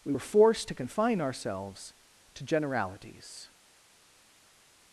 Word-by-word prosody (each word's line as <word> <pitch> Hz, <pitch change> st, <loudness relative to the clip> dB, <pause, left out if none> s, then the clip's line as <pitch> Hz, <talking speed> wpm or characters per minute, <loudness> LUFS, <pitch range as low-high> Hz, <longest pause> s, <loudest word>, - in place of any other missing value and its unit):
We 145 Hz, -, -3 dB
were 140 Hz, -2 st, -1 dB
forced 220 Hz, -, +5 dB
to 185 Hz, -, -8 dB
confine 215 Hz, -, -1 dB
ourselves 100 Hz, -8 st, -7 dB, 0.4 s
to 145 Hz, -, -14 dB
generalities. 130 Hz, -, -5 dB
140 Hz, 100 wpm, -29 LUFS, -, 0.4 s, forced